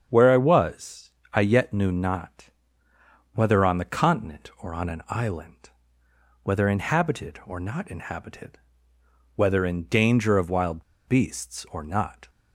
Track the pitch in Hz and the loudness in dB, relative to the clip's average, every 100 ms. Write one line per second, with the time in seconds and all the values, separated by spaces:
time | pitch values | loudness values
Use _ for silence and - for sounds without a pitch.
0 | _ 117 127 127 139 170 82 - - - | _ 4 6 6 4 4 2 -6 -20 -20
1 | _ _ _ 110 104 120 - 101 98 90 | _ _ _ 0 4 2 2 -2 0 0
2 | 92 92 - - - _ _ _ _ _ | -2 -4 -8 -20 -20 _ _ _ _ _
3 | _ _ _ - 107 101 95 90 87 - | _ _ _ -2 2 4 4 2 -4 0
4 | 160 165 78 73 - _ 90 82 87 80 | 0 0 -6 -14 -20 _ -10 -6 -6 -6
5 | - 120 117 82 - _ - _ _ _ | -6 -4 -4 -6 -12 _ -20 _ _ _
6 | _ _ _ _ - 98 101 101 - 156 | _ _ _ _ -4 0 0 0 0 -2
7 | 165 127 82 - - 90 92 147 208 - | 0 -6 -10 -16 -12 -10 -8 -10 -10 -14
8 | - 87 - - - _ _ _ _ _ | -12 -12 -12 -20 -20 _ _ _ _ _
9 | _ _ _ - 101 95 90 87 82 110 | _ _ _ 0 2 2 0 -4 0 2
10 | 110 120 107 101 85 92 90 82 _ _ | 4 2 2 0 2 -2 -2 -6 _ _
11 | _ 131 110 - - - - 85 76 101 | _ 0 0 -6 -14 -16 -14 -12 -6 -4
12 | - - - _ _ | -6 -10 -20 _ _